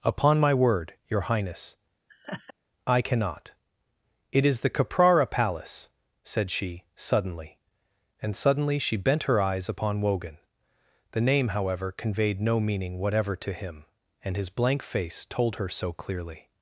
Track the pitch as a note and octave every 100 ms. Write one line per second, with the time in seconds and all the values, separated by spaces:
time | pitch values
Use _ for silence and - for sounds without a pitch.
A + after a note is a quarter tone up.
0 | A#2+ - C#3+ D3+ D3 C3 B2+ F#2+ E2 -
1 | _ G#2+ F#2 A2+ F#2+ - - - _ _
2 | _ - - - - _ _ _ - B2+
3 | - A#2+ G2 D2 - _ _ _ _ _
4 | _ _ _ C#3 C#3 B2 - - B2+ -
5 | F3+ E3+ C3+ - G#2+ E2 - - - _
6 | _ _ - - F#2+ - F#2 F2+ _ -
7 | - A2+ F#2 E2 D#2+ _ _ _ _ _
8 | _ _ A2 - C#3 C#3 D3 D3 - G#2+
9 | B2 D3+ - A2+ G2 F#2+ F2+ G2 G#2+ G#2
10 | G#2 G2 E2+ D2+ _ _ _ _ _ _
11 | _ A2 A#2+ C#3+ B2 G2+ F#2+ F2+ F#2+ -
12 | A2+ G2+ G#2+ G2 A2 A2+ G#2+ G2 F#2 F2+
13 | G2+ G#2+ G2+ F#2+ - F2+ F#2+ D#2 - _
14 | _ _ G2 G2 F#2 - B2 C#3 - G#2+
15 | E2+ - - - A#2+ G#2+ F#2+ - F2+ E2+
16 | - F#2 E2+ E2 _ _